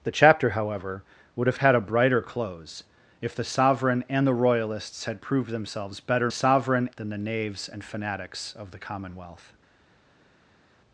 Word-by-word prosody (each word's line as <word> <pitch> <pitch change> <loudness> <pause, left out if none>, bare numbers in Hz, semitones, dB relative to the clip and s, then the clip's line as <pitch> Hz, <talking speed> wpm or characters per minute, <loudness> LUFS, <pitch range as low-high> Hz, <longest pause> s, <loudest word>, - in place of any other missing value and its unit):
The - - -3
chapter, 150 -4 +7
however, 100 -3 -5 0.3
would 120 +1 -1
have 130 0 +2
had 135 -1 +6
a 120 - +3
brighter 120 +2 +3
close, 95 -12 -8 0.4
if - - -6
the - - -4
sovereign 130 -1 +2
and 135 0 +2
the 135 - +4
royalists 115 -4 0
had 110 -4 -7
proved 130 -4 -2
themselves 100 -3 -7
better 125 -1 0
sovereign 130 0 +2
than 110 -1 -8
the 105 - -7
knaves 105 -2 -5
and 100 -1 -13
fanatics 100 -4 -7
of 105 -4 -15
the - - -17
commonwealth. 90 -4 -13
115 Hz, 155 wpm, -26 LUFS, 105-125 Hz, 0.4 s, chapter